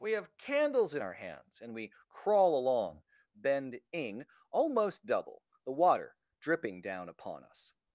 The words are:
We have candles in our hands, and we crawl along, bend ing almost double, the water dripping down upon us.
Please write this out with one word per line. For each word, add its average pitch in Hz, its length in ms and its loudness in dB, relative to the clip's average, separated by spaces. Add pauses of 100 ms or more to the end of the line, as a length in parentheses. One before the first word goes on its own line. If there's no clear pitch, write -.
We 214 120 -2
have 208 240 -6
candles 269 580 2
in 135 80 0
our 92 140 -6
hands, 82 460 -14
and 117 140 -12
we 110 160 -8 (200)
crawl 190 500 4
along, 110 420 0 (320)
bend 135 460 -4 (140)
ing 127 320 -6 (260)
almost 233 540 0
double, 104 360 -2 (220)
the 131 80 -8
water 135 460 2 (200)
dripping 117 440 -4
down 92 260 -8
upon 80 380 -14
us. - 260 -20 (220)